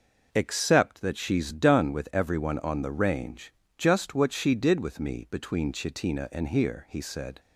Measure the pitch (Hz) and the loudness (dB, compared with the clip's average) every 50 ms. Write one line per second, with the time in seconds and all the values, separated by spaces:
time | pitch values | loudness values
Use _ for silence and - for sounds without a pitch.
0 | _ _ _ _ _ _ _ - - - - - - - 165 143 - - _ - | _ _ _ _ _ _ _ -2 -2 0 -4 -4 4 6 6 6 6 4 _ -4
1 | - 95 78 - - - 98 87 78 71 76 80 85 147 143 127 82 71 71 76 | -4 -4 -4 -4 -2 0 0 0 0 -2 -4 2 6 6 6 6 4 2 -2 -4
2 | 71 - - 95 92 78 87 80 73 78 76 71 - 78 76 73 67 69 71 80 | -6 -2 -2 -2 0 0 0 -2 0 -2 -2 -2 -2 -2 -2 -2 -4 -4 -2 0
3 | 101 98 85 65 62 62 - - - - _ _ _ _ _ - - 165 180 196 | 0 0 0 -2 -4 -10 -12 -14 -18 -20 _ _ _ _ _ 0 2 2 2 2
4 | - - - 135 143 131 - - - 143 131 107 113 151 185 170 85 73 - - | 0 -4 0 0 0 0 0 0 2 2 2 4 4 2 2 2 0 -6 -6 -4
5 | 78 69 62 58 53 _ - 92 - - 92 87 78 73 67 - - 80 73 - | -6 -4 -4 -6 -8 _ -10 -10 -6 -4 -2 0 0 0 -2 -4 -8 -8 -6 -4
6 | - 90 76 69 67 64 - 82 82 71 87 135 123 65 58 - - _ - 78 | -4 -2 -2 -4 -6 -6 -4 -6 -4 -2 0 0 0 0 -4 -8 -14 _ -10 -8
7 | 69 - - 76 67 65 67 - _ _ _ | -8 -8 -8 -8 -8 -10 -12 -16 _ _ _